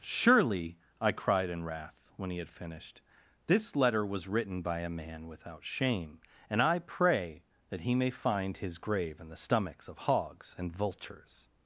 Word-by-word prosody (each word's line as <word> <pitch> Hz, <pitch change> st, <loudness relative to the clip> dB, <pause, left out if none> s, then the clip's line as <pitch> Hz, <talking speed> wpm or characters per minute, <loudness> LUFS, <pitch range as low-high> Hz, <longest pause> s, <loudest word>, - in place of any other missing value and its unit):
"Surely," 95 Hz, -, +5 dB, 0.2 s
I -, -, +4 dB
cried 95 Hz, -2 st, +1 dB
in 85 Hz, -1 st, -5 dB
wrath, 80 Hz, -1 st, -10 dB
when 95 Hz, -1 st, -6 dB
he 90 Hz, -, -5 dB
had 85 Hz, -, -7 dB
finished, 80 Hz, -2 st, -13 dB, 0.4 s
"this 215 Hz, +4 st, +3 dB
letter 120 Hz, -6 st, +4 dB
was 100 Hz, -2 st, -4 dB
written 95 Hz, -3 st, -2 dB
by 85 Hz, -1 st, -2 dB
a 85 Hz, 0 st, -4 dB
man 80 Hz, -1 st, -9 dB
without 80 Hz, -1 st, -14 dB
shame, 90 Hz, -, -1 dB, 0.3 s
and 105 Hz, 0 st, 0 dB
I 165 Hz, +7 st, +5 dB
pray 105 Hz, -, +1 dB, 0.2 s
that -, -, -7 dB
he 125 Hz, -, +1 dB
may 130 Hz, 0 st, +3 dB
find 100 Hz, -6 st, -1 dB
his 85 Hz, -4 st, -7 dB
grave 90 Hz, -6 st, -3 dB
in 80 Hz, -, -14 dB
the 80 Hz, -, -13 dB
stomachs -, -, 0 dB
of -, -, -7 dB
hogs -, -, 0 dB
and 90 Hz, -2 st, -6 dB
vultures!" 100 Hz, -10 st, -7 dB
95 Hz, 175 wpm, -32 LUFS, 85-115 Hz, 0.4 s, Surely